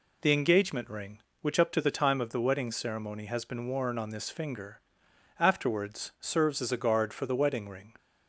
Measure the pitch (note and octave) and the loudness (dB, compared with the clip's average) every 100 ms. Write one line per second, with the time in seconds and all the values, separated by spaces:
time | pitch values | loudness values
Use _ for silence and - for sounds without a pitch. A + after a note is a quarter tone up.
0 | _ _ D3+ D3 C#3+ F3+ F#3+ C3 A#2 G#2+ | _ _ 2 4 6 6 4 -4 -6 -8
1 | G2 G#2 _ _ D3 D#3+ E3 - C#3 - | -10 -14 _ _ -2 2 2 2 0 2
2 | C#3+ C3+ A2+ B2 A#2+ C#3 B2 A2+ A#2+ A2 | 2 2 0 0 2 0 -2 -4 -4 -4
3 | G#2+ G#2+ G#2 A#2+ - A#2+ A#2+ C3 B2+ A#2+ | -6 -8 -4 -6 -4 -6 -4 -2 -2 -2
4 | A2 G#2+ - - D#3 A2+ G2+ - _ _ | -4 -6 -8 -8 -6 -6 -10 -14 _ _
5 | _ _ _ - F3 F3+ C3 A2 G#2 - | _ _ _ 4 4 4 0 0 -4 -6
6 | - _ - E3+ D#3 C3+ A#2 B2 A#2+ A2 | -14 _ -2 2 2 0 -2 0 2 2
7 | A2 - B2+ B2+ C#3+ B2 G2+ F#2+ G#2 - | 2 -4 -2 2 2 0 -6 -12 -16 -20
8 | _ _ | _ _